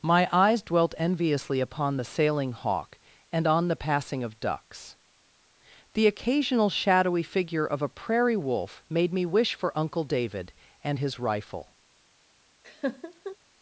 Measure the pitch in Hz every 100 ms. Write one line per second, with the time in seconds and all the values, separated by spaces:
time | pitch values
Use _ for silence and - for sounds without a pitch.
0 | 160 175 180 180 202 226 - 170 165 -
1 | 165 175 165 143 - 135 127 - 143 139
2 | 120 - 151 151 131 117 113 92 76 -
3 | _ _ _ 165 156 160 175 160 147 143
4 | - 135 117 110 110 73 _ - - -
5 | _ _ _ _ _ _ _ - _ 220
6 | 214 208 233 285 262 247 208 - - 185
7 | 185 175 165 196 175 160 156 143 139 -
8 | - 226 240 220 139 113 90 - _ 165
9 | 175 185 180 196 240 - 180 151 156 170
10 | 139 135 120 98 87 _ - _ 143 139
11 | 139 127 120 107 - 87 - _ _ _
12 | _ _ _ _ _ _ - - 269 -
13 | 330 - 392 392 _ _